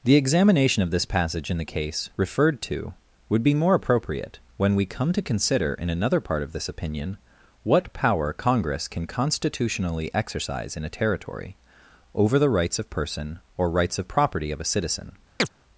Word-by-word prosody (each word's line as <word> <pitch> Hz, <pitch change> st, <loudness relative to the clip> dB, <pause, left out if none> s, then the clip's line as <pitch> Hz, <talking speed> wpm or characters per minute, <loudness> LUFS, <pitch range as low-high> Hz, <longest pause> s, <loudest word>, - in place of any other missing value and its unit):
The 135 Hz, +3 st, +7 dB
examination 145 Hz, -, +5 dB
of 90 Hz, -, 0 dB
this 90 Hz, +1 st, +1 dB
passage 85 Hz, -4 st, -2 dB
in 85 Hz, -, -1 dB
the 80 Hz, -, -7 dB
case 75 Hz, +1 st, -3 dB
referred 130 Hz, -, +2 dB
to -, -, -6 dB, 0.3 s
would 110 Hz, +2 st, +2 dB
be 145 Hz, -, +5 dB
more 170 Hz, +6 st, +4 dB
appropriate 125 Hz, -, -1 dB, 0.2 s
when 100 Hz, +1 st, +3 dB
we 100 Hz, -1 st, +2 dB
come 140 Hz, -, -1 dB
to 205 Hz, -, 0 dB
consider 100 Hz, -, +1 dB
in 85 Hz, +2 st, -4 dB
another 85 Hz, +1 st, +1 dB
part 75 Hz, -2 st, -3 dB
of 70 Hz, -, -7 dB
this -, -, -4 dB
opinion 75 Hz, +5 st, -7 dB, 0.4 s
what -, -, +2 dB
power 75 Hz, +1 st, +1 dB
Congress 105 Hz, -, 0 dB
can 85 Hz, -, -6 dB
constitutionally 110 Hz, -, -1 dB
exercise -, -, -3 dB
in 75 Hz, -, -7 dB
a 75 Hz, -, -5 dB
Territory, 105 Hz, -1 st, -4 dB, 0.6 s
over 110 Hz, +7 st, +4 dB
the 145 Hz, 0 st, +5 dB
rights 85 Hz, -8 st, +1 dB
of -, -, -6 dB
person 75 Hz, +4 st, -6 dB, 0.2 s
or 90 Hz, -1 st, +2 dB
rights 90 Hz, +2 st, +1 dB
of 95 Hz, -, -5 dB
property 85 Hz, -, +1 dB
of 75 Hz, 0 st, -6 dB
a 80 Hz, -, -8 dB
citizen. -, -, -2 dB
95 Hz, 175 wpm, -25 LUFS, 80-130 Hz, 0.6 s, The